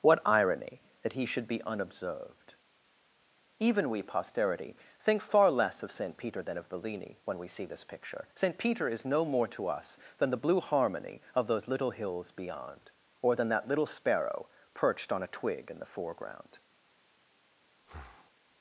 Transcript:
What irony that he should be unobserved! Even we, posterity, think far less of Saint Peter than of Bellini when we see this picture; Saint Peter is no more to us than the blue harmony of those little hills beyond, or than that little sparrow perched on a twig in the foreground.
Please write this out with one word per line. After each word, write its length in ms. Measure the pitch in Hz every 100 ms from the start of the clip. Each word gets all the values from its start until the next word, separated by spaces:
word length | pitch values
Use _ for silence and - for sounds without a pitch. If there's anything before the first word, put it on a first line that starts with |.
What 200 | 151 160
irony 560 | - 107 98 73 - - _ _
that 100 | -
he 140 | 127 110
should 200 | - 113
be 140 | 117
unobserved! 920 | - 110 95 - 90 73 - - - - _ _ _ _ _ _ _ _ _ _
Even 280 | 226 208 147
we, 140 | 110
posterity, 760 | - 90 92 - 101 87 71 - - _
think 220 | - 214
far 320 | - 208 196
less 320 | 127 98 -
of 80 | 104
Saint 240 | - 95 -
Peter 260 | 117 101
than 160 | 87 87
of 120 | -
Bellini 480 | 90 110 101 - - -
when 120 | 90
we 120 | 87
see 160 | - 90
this 180 | 80
picture; 460 | - - - - -
Saint 240 | - 185 170
Peter 300 | 233 233 135
is 160 | 113
no 220 | 131 147 165
more 220 | 131 110
to 200 | - 92
us 300 | 76 - - - -
than 120 | 135
the 140 | 123
blue 180 | 151 185
harmony 580 | - 143 117 85 - - - 127
of 120 | 110
those 200 | 110 107
little 240 | 127 131
hills 400 | 110 101 87 90
beyond, 600 | - 90 73 62 71 - _ _ _
or 140 | 123 120
than 140 | 113
that 180 | 110 113
little 180 | 143 147
sparrow 600 | - 127 98 64 - - _ _
perched 380 | - 139 - -
on 100 | 98
a 60 | 92
twig 420 | - 117 76 60
in 100 | 82
the 120 | 80
foreground. 680 | - 85 85 52 - - - _ _ _ _ _ _ _ _ _ _ _ _ _ 76 65 - _ _ _ _